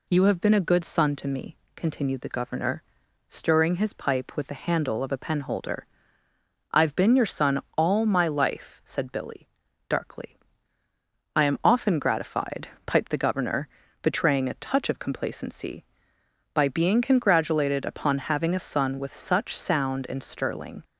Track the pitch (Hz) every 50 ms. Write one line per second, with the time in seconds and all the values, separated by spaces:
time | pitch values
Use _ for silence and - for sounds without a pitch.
0 | _ _ 180 180 190 202 196 175 - 208 214 208 170 - 175 180 170 - - -
1 | 156 147 143 - - 139 135 135 - - - _ _ _ _ - - 160 - -
2 | 147 135 135 127 - 135 - 123 123 _ 127 120 - 123 147 160 _ _ _ _
3 | _ _ _ _ _ _ - - - - 160 160 160 170 175 170 208 208 - -
4 | - 143 135 131 127 - - - 139 - 143 - - - 175 165 151 123 110 113
5 | 131 131 139 131 - - 156 147 135 139 117 95 - - - - - _ _ _
6 | _ _ _ _ _ _ _ _ _ _ _ _ _ _ - 156 160 151 _ -
7 | 190 214 247 269 233 - - - 156 139 139 139 - _ _ - 160 175 196 214
8 | 226 214 196 180 175 165 147 147 135 104 - - - - - _ _ - - -
9 | 131 127 - 98 80 73 - - - _ _ _ _ _ _ _ _ _ 151 -
10 | - _ - - - - _ _ _ _ _ _ _ _ _ _ _ _ _ _
11 | _ _ _ _ _ _ _ 156 151 143 143 - - 170 233 247 - 208 180 147
12 | - 131 113 - - - - - - - - - 147 - - _ _ - - -
13 | - - - 139 - 127 - 131 131 95 - 127 151 _ _ _ _ _ _ _
14 | - 160 - - - 156 139 135 131 127 - _ - - - 277 - - 143 _
15 | - 139 135 - - - - - - - - - - - - 170 _ _ _ _
16 | _ _ _ _ _ _ _ _ _ _ _ 151 143 143 - 165 165 180 208 240
17 | 233 - 262 254 - 202 180 165 160 - 160 156 147 139 143 139 135 - - -
18 | - 151 139 139 - - 151 147 165 165 180 185 - - - 147 135 131 135 139
19 | 139 135 - - - - 180 202 - - - - - - 170 147 139 135 135 135
20 | 131 - - 135 - - - - 135 123 - - 76 73 82 - - _ _